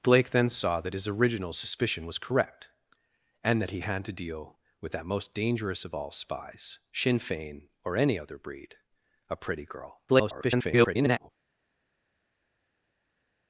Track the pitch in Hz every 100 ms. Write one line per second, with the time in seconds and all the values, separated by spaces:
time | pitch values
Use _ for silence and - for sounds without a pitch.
0 | 127 127 123 127 120 - 92 85 87 95
1 | 104 101 120 113 90 82 - - 117 -
2 | 82 - - 127 - - - _ _ _
3 | _ _ _ _ 110 117 92 98 107 95
4 | 98 95 85 80 78 _ _ _ 82 82
5 | 82 101 - - 113 120 104 92 85 78
6 | 71 - - 67 71 - - - _ -
7 | 127 120 - 82 78 73 - _ 90 92
8 | 143 95 73 69 - 69 - - _ _
9 | _ _ _ 92 - 80 73 67 - -
10 | _ 131 107 - 127 123 - 120 117 101
11 | 139 120 - _ _ _ _ _ _ _
12 | _ _ _ _ _ _ _ _ _ _
13 | _ _ _ _